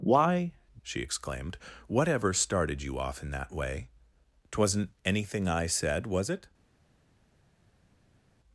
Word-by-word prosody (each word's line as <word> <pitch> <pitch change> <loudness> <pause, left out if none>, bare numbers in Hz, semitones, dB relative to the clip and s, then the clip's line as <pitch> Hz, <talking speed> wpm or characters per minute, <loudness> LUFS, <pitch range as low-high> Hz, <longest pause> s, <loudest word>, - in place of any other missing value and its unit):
"Why," 170 +4 +5 0.3
She - - -5
exclaimed, - - -5 0.3
"whatever 125 - +3
started 90 -8 +2
you 70 -1 -5
off 65 +1 -4
in 75 - -8
that 70 -1 -6
way? 65 +1 -5 0.6
'Twasn't 105 -2 +2 0.2
anything 100 0 +1
I 85 0 +1
said, 85 +3 +1
was 95 0 0
it?" - - -4
95 Hz, 110 wpm, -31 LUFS, 75-105 Hz, 0.6 s, Why